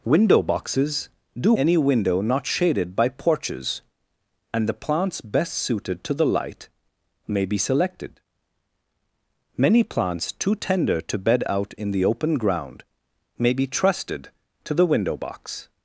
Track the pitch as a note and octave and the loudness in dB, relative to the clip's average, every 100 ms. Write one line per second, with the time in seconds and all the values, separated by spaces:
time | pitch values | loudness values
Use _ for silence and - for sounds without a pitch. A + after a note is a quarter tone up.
0 | A2+ D#3+ G#3+ C3+ E2+ F2 - C3 D3 D3 | 4 4 6 4 4 -2 -2 -2 -2 -4
1 | - _ _ - D#3 A3+ D3 E3+ C#3 B2+ | -10 _ _ -2 2 4 4 4 4 2
2 | F#2 F2+ G#2+ C3 - - F3 A#2 F2 F#2+ | 2 0 0 -2 -2 0 0 2 -2 0
3 | B2 - - D#3 - C2+ C2 - _ _ | -2 0 0 0 -4 -8 -8 -8 _ _
4 | _ _ _ _ _ A#2 G#2+ - - D#3 | _ _ _ _ _ -2 -2 -2 -2 -2
5 | F#3+ - G#2+ C3+ E3+ - - A2 - F#2 | -2 -6 -4 -2 -2 -6 -4 -4 -2 -6
6 | - C#3+ D3 F2 C2+ - - _ _ _ | -4 0 0 0 -4 -12 -20 _ _ _
7 | _ _ - G2+ F#2+ G#2 - C3+ F#3 - | _ _ -4 -2 0 -2 0 0 -2 -4
8 | E2+ - _ _ _ _ _ _ _ _ | -14 -14 _ _ _ _ _ _ _ _
9 | _ _ _ _ _ - C#3 A#3 - - | _ _ _ _ _ 0 4 4 2 0
10 | F#2 E2+ - - F#3+ G#3 - F#3 B2 E2+ | -2 -2 -6 -4 -4 -2 0 0 2 0
11 | - G2+ G2 B2 A#2+ G2 G2+ - G2+ G2 | -2 -2 0 0 0 -4 -4 -6 -4 2
12 | F#2+ A#2+ D#3 D3 G#2 E2+ C#2 - - _ | 2 0 -2 0 0 -2 -6 -16 -20 _
13 | _ _ _ - A#2+ B2+ C3+ - F#3+ - | _ _ _ -2 0 0 -2 2 0 0
14 | - D2+ C2 _ _ _ - D3+ F3 C3 | -6 -8 -8 _ _ _ -4 2 4 2
15 | F2 D2 - - - - - _ | 0 -4 -8 -10 -14 -14 -16 _